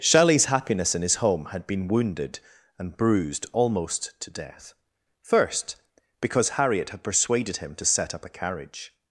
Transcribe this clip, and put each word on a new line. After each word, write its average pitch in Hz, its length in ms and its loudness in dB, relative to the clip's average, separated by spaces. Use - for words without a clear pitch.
Shelley's 160 440 6
happiness 120 500 0
in 87 80 -2
his 90 120 2
home 90 360 0
had 90 160 -8
been 95 200 -4
wounded 92 520 -2
and 90 180 -8
bruised 98 560 2
almost 110 680 -2
to - 100 -12
death, - 420 -12
first, - 540 0
because 120 300 2
Harriet 117 400 0
had 98 140 -14
persuaded 110 540 0
him 80 180 -10
to - 100 -10
set - 300 0
up 80 100 -14
a 78 40 -14
carriage. - 680 -8